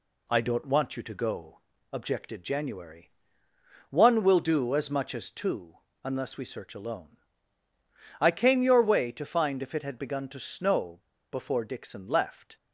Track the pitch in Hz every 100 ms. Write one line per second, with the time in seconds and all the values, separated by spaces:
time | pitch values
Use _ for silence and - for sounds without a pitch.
0 | _ _ _ 117 113 117 135 139 139 -
1 | 107 98 113 98 82 - _ _ _ 131
2 | 117 123 - 104 107 139 151 98 85 82
3 | - _ _ _ _ _ _ - _ 139
4 | 233 226 196 185 151 156 120 143 143 143
5 | 131 120 - - 196 120 85 - _ _
6 | 135 135 131 - 127 - 95 104 107 104
7 | 78 _ _ _ _ _ _ _ _ _
8 | - - 165 175 247 262 254 247 208 196
9 | 120 - 147 175 151 135 131 156 143 120
10 | 127 139 135 139 - - 190 165 90 87
11 | _ _ _ 131 - 127 110 127 - 107
12 | 95 156 107 - - - _